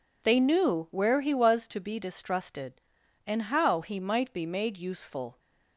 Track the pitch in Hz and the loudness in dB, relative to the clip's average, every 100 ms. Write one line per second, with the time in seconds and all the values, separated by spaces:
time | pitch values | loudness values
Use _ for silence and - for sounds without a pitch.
0 | _ _ 226 254 262 339 339 165 160 185 | _ _ 2 4 4 4 4 0 -4 0
1 | 208 277 277 277 233 233 - 208 185 220 | 2 2 0 4 4 4 -2 -8 -6 -6
2 | 185 - - 185 - - 131 _ _ _ | -6 -10 -4 -4 -4 -10 -12 _ _ _
3 | _ _ - 220 208 294 311 170 160 196 | _ _ -6 -4 0 2 2 2 -2 -6
4 | 190 226 262 180 165 185 220 190 180 185 | -2 -2 -2 -4 -4 -2 -4 -4 -8 -8
5 | - 139 123 - _ _ _ | -8 -8 -8 -12 _ _ _